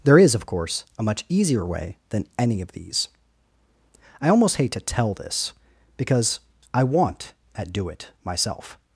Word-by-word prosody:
There 145 +1 +10
is, 180 -7 +10
of 105 -9 -3
course, 85 -2 -3
a 115 - -4
much 105 -1 -2
easier 170 - +2
way 85 -2 -7
than - - -3
any 115 -5 +1
of 90 - -11
these. - - -2 1.1
I 150 - +2
almost 215 -2 +6
hate 135 -4 +1
to - - -4
tell 115 -4 -1
this, - - -3 0.4
because 120 -3 +2 0.3
I 125 +1 +4
want 160 +7 +1 0.2
at 90 - -8
do 95 -2 -4
it - - -14
myself. - - -3
120 Hz, 170 wpm, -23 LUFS, 100-145 Hz, 1.1 s, There